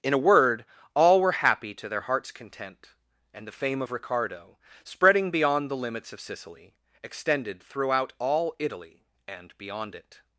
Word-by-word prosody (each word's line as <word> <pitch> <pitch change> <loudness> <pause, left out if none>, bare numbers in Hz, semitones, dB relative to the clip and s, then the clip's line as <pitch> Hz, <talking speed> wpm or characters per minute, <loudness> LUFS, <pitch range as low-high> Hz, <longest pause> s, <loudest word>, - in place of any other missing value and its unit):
In 135 - 0
a 135 -1 +1
word, 125 - +5 0.3
all 175 +5 +7
were 185 -1 0
happy 105 -3 +2
to - - -12
their - - -5
heart's - - -3
content; - - -17 0.4
and 110 - -16
the 105 - -15
fame 135 -1 -3
of 125 -1 -7
Ricardo, 120 0 -6 0.2
spreading 190 0 +4
beyond 145 -4 0
the 135 - -4
limits 120 -3 -8
of - - -15
Sicily, - - -15 0.3
extended 130 -11 -4
throughout 135 -1 -2
all 150 +7 -2
Italy 145 - -9 0.2
and 90 -3 -15
beyond 105 +1 -10
it. - - -20
135 Hz, 160 wpm, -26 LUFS, 115-150 Hz, 0.4 s, all